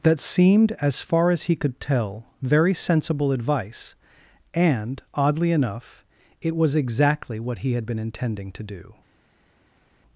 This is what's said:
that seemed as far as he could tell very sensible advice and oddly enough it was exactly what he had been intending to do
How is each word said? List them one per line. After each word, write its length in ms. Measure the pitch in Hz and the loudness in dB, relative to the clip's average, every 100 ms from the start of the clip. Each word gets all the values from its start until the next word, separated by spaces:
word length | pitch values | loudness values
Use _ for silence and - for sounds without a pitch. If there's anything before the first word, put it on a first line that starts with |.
that 160 | 160 160 | 2 2
seemed 520 | - - 180 208 220 - | 0 4 6 6 4 2
as 200 | 143 - | -2 -2
far 280 | - 165 175 | -2 2 2
as 140 | 175 | 0
he 120 | - | 0
could 240 | 165 139 - | -2 -2 -4
tell 460 | - 131 104 104 - _ | -2 0 0 -6 -16 _
very 320 | 131 151 175 | 0 2 2
sensible 580 | 196 - 160 - 147 143 | 0 0 0 0 -2 0
advice 640 | 131 117 143 101 - - - _ _ _ _ _ | 0 0 -2 -4 -12 -16 -20 _ _ _ _ _
and 480 | 165 180 120 110 135 _ | 0 2 2 -2 -8 _
oddly 380 | - 143 151 170 | 0 0 2 0
enough 520 | 165 120 107 - - _ _ _ _ | 2 0 -4 -14 -20 _ _ _ _
it 140 | 160 | -4
was 200 | 165 160 | 0 2
exactly 640 | 151 127 113 143 151 - 110 | 2 0 2 2 0 -6 -8
what 200 | 117 113 | -6 -4
he 140 | 127 | -2
had 120 | 120 | -2
been 140 | 110 113 | -4 -4
intending 520 | 110 - 123 101 95 | -6 -4 -4 -4 -8
to 100 | - | -12
do 320 | 104 95 87 - _ _ _ _ _ _ _ _ _ _ _ | -12 -12 -14 -20 _ _ _ _ _ _ _ _ _ _ _